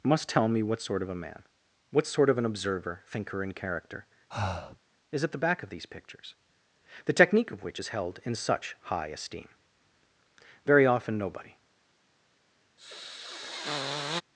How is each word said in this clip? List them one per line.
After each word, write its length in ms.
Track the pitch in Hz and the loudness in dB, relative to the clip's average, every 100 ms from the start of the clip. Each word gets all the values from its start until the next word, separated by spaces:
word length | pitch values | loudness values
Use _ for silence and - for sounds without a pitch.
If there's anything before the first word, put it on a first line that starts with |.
Must 260 | 127 156 - | 4 2 4
tell 180 | - 113 | 2 4
me 160 | 113 | 2
what 180 | 107 113 | 0 -2
sort 220 | - 98 | -2 -2
of 60 | 92 | -2
a 120 | 90 | -6
man, 220 | 80 - - _ _ _ _ | -8 -12 -20 _ _ _ _
what 160 | 139 - | 0 0
sort 220 | - 139 | 4 4
of 100 | 120 | 6
an 60 | |
observer, 560 | 117 101 98 95 87 87 | 2 0 -2 -2 -4 -10
thinker 380 | - 113 101 98 | -8 -6 -4 -4
and 120 | 95 | -6
character, 520 | 92 95 82 - 107 - _ _ - 95 90 - - _ _ _ | -6 -4 -4 -6 -14 -14 _ _ -4 -2 -4 -10 -18 _ _ _
is 120 | 147 | -2
at 80 | 151 | -2
the 80 | 143 | 0
back 240 | 156 175 | 0 0
of 80 | 98 | -4
these 160 | 85 - | -12 -12
pictures, 480 | 92 - - - - _ _ _ _ _ - | -16 -16 -18 -18 -20 _ _ _ _ _ -8
the 80 | - | -2
technique 360 | 147 170 208 233 | 6 8 8 2
of 140 | 98 | -8
which 180 | 90 - | -10 -8
is 100 | - | -6
held 300 | 110 87 - | -4 -4 -6
in 100 | - | -4
such 400 | 113 - 120 - - | -2 0 0 -2 -14
high 240 | - 90 76 | -6 -4 -4
esteem? 400 | 76 - 85 - _ _ _ _ _ _ _ _ - - - | -8 -10 -12 -14 _ _ _ _ _ _ _ _ -20 -20 -6
Very 200 | - 143 | 6 8
often 320 | 131 123 - 107 | 8 6 0 -2
nobody. 400 | 95 - - - _ _ _ _ _ _ _ _ _ _ _ _ - - - - - - - - 143 147 139 147 143 170 _ | -4 -6 -16 -20 _ _ _ _ _ _ _ _ _ _ _ _ -20 -16 -14 -14 -14 -12 -12 -8 -6 -4 -4 -4 -4 -6 _